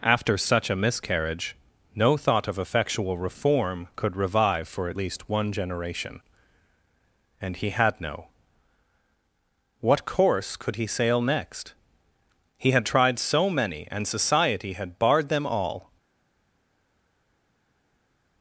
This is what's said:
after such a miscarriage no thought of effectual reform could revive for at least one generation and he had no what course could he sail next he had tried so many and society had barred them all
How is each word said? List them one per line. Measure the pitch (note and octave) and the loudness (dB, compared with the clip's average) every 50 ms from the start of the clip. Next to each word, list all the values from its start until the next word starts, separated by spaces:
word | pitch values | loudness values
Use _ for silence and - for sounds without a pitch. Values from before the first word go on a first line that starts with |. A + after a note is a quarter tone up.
| - | 6
after | A2+ A#2 B2 - - G#2 | 4 4 4 4 0 0
such | F#2+ - - B2 A2+ - - | 0 2 2 2 2 2 0
a | G2+ | -2
miscarriage | F#2+ G2+ A#2+ A#2+ - - - F#2+ E2 D#2+ D#2+ D#2+ E2 - - - - _ _ _ _ _ _ _ | 0 0 -2 -2 -4 -4 -2 -2 0 0 -2 -4 -6 -8 -10 -10 -16 _ _ _ _ _ _ _
no | G#2 G#2+ B2+ D3+ | 2 4 4 4
thought | C#3+ - C#3 A#2+ G#2+ - | 2 2 2 2 2 0
of | - F#2 | -2 -4
effectual | G2 F#2 - - A#2 A2 - - - G2+ F#2 F#2 E2+ | -4 -6 0 0 0 0 0 -2 -4 -2 -2 -2 -2
reform | F2+ F2+ - - - C#3+ D3 C3+ G#2 F2+ F#2 F2 F2 - _ | -4 -6 -6 -2 0 2 2 2 0 -2 -4 -6 -10 -12 _
could | - - G#2 F2 | -4 -4 -2 0
revive | F#2+ G2 F#2 F#2 A2 A2 G2+ F2+ E2 D#2+ - | 0 -2 2 2 4 4 4 2 0 -4 -8
for | - - F2+ F2 | -6 -6 -6 -4
at | F2 | -2
least | G2 F#2+ F2+ - - - - | -4 -4 -4 -6 -8 -6 -2
one | G#2+ G#2+ G#2+ G#2 G2 | -2 -2 0 -2 -2
generation | G#2+ F#2 F2+ F2+ E2+ E2+ F2 F2 - - - - - _ _ _ _ _ _ _ _ _ _ _ _ _ _ _ _ _ _ _ _ _ _ _ _ | -4 -4 -4 -4 -6 -6 -6 -6 -8 -8 -10 -12 -16 _ _ _ _ _ _ _ _ _ _ _ _ _ _ _ _ _ _ _ _ _ _ _ _
and | G2+ F#2 F2+ | -8 -8 -6
he | - G#2+ G#2 | -4 -4 -4
had | - - A#2 A2 G2+ - | 0 2 2 2 2 0
no | F2+ D2+ D2 - - - _ _ _ _ _ _ _ _ _ _ _ _ _ _ _ _ _ _ _ _ _ _ _ _ _ _ _ _ _ _ | -8 -8 -8 -8 -14 -18 _ _ _ _ _ _ _ _ _ _ _ _ _ _ _ _ _ _ _ _ _ _ _ _ _ _ _ _ _ _
what | - A2+ C#3 - - | 4 4 4 4 2
course | - - - F#3+ F#3 A#2+ G2 G#2+ - - | -4 2 4 4 4 4 0 -2 -6 -12
could | - - - G#2+ | -6 -6 -6 -4
he | A2 A#2 | -4 -4
sail | G#2 - - A#2+ A#2 A#2+ A#2+ | -4 -2 0 2 2 2 2
next | A#2+ B2+ D#3 C3+ - _ - - - - - _ _ _ _ _ _ _ _ _ _ _ _ _ _ _ _ | 2 0 0 -2 -4 _ -14 -16 -16 -16 -18 _ _ _ _ _ _ _ _ _ _ _ _ _ _ _ _
he | _ - C3+ | _ 0 4
had | B2+ B2+ A2 | 4 4 2
tried | - - C3+ B2+ B2+ B2 | 4 4 4 4 4 2
so | - - - - D3+ F#3 G3 | -2 -2 0 2 2 2 2
many | F3+ C#3+ A2+ F#2+ D#2+ D2+ - - | 0 -2 -2 -2 -4 -10 -10 -8
and | - G#2 G#2+ | -6 -6 -4
society | - - G#2+ - - D3+ D#3 F3 D3 G#2+ F#2 - G2+ F2+ | -4 -4 -4 0 2 2 2 2 2 0 -2 -4 -8 -8
had | F#2+ G2 F2+ F2 _ | -8 -8 -10 -2 _
barred | A2+ A#2 C#3 D#3+ D3+ C#3 | 4 4 4 4 2 0
them | D#3 D3 D3 | -2 -2 0
all | - A2+ G#2 F#2 D#2+ - - - _ _ _ _ _ _ _ _ _ _ _ _ _ _ _ _ _ _ _ _ _ _ _ _ _ _ _ _ _ _ _ _ _ _ _ _ _ _ _ _ _ _ _ _ _ _ _ _ _ _ _ | -2 -2 -2 -2 -2 -4 -8 -12 _ _ _ _ _ _ _ _ _ _ _ _ _ _ _ _ _ _ _ _ _ _ _ _ _ _ _ _ _ _ _ _ _ _ _ _ _ _ _ _ _ _ _ _ _ _ _ _ _ _ _